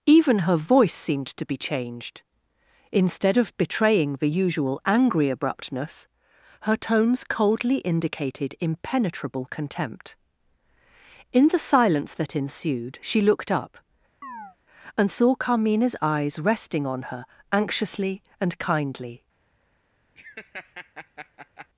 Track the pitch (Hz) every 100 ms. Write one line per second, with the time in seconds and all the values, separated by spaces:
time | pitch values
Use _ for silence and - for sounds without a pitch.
0 | - 320 302 214 170 170 156 262 208 -
1 | - 143 131 - 143 135 - 139 120 120
2 | - - _ _ _ _ _ _ _ 196
3 | 180 - 190 247 233 - 175 - 220 208
4 | 147 135 151 165 185 160 135 135 - 220
5 | 254 170 143 131 - - - 127 147 -
6 | - _ _ _ _ - - 220 - 220
7 | 226 254 - - 208 220 240 262 180 165
8 | 160 - 139 - 135 - 165 160 - 262
9 | 202 - 120 131 127 - 147 - 135 -
10 | - - _ _ _ _ _ _ _ _
11 | - - - 247 302 349 - 269 226 147
12 | - - 151 151 139 - 165 127 120 -
13 | - 220 202 - - 165 - - _ _
14 | _ _ 1047 960 784 _ _ _ - -
15 | 202 - 240 254 - 240 220 214 240 -
16 | 151 151 147 160 165 226 - 165 143 131
17 | 131 123 - _ _ 202 208 - 208 -
18 | 190 190 _ _ 180 - - 156 143 127
19 | 123 120 _ _ _ _ _ _ _ _
20 | _ - - - - 190 - 180 - -
21 | - - - _ - - 147